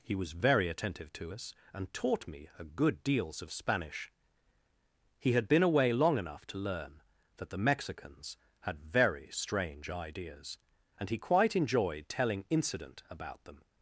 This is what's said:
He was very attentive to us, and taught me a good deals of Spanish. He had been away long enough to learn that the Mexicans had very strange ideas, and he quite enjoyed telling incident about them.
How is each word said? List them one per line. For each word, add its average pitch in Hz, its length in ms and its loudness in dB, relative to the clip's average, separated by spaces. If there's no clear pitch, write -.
He 104 120 -2
was 92 180 -4
very 104 340 4
attentive - 460 -6
to 85 200 -8
us, - 220 -10
and 98 200 -6
taught - 340 -2
me 73 300 -12
a 87 60 -12
good 87 400 0
deals 113 380 0
of 85 100 -12
Spanish. - 600 -4
He 127 140 2
had 117 160 4
been 165 140 6
away 143 300 4
long 143 240 4
enough 80 300 -6
to - 100 -10
learn 80 440 -4
that - 120 -8
the 90 80 -6
Mexicans 92 800 -2
had 82 180 -6
very 78 520 2
strange 78 580 -4
ideas, 80 680 -10
and 98 100 -4
he 110 80 -2
quite 196 380 4
enjoyed 107 520 2
telling 107 420 -2
incident 98 600 -2
about 78 340 -10
them. - 200 -18